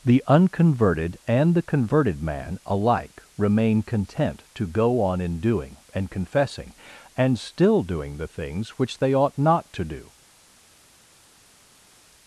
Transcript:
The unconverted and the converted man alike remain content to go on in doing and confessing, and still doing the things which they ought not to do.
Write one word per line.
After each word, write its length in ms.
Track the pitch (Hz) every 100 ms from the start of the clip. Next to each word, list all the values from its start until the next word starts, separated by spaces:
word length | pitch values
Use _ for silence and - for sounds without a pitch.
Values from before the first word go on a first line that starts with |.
The 200 | 127 127
unconverted 920 | - 147 185 - 170 131 104 80 82 - -
and 260 | 120 160
the 80 | 175
converted 600 | - 151 113 147 127 73
man 340 | 80 71 - 95
alike 560 | - 101 110 113 - - - -
remain 460 | 101 107 113 110
content 600 | - 104 98 - 151 71 -
to 100 | -
go 340 | 95 95 117 123
on 220 | 95 92
in 180 | 90 82
doing 380 | 104 104 67 - _
and 160 | 95 95
confessing, 640 | 95 90 143 139 - - - - - -
and 220 | - 131 120
still 460 | - - 185 214
doing 340 | 92 85 71 73
the 100 | 80
things 520 | - 78 82 113 -
which 180 | 131 -
they 160 | 135
ought 240 | 135 139 -
not 340 | 151 156 -
to 120 | -
do. 260 | 80 95 - _ _ _ _ _ _ _ _ _ _ _ _ _ _ _ _ _ _ _ _ _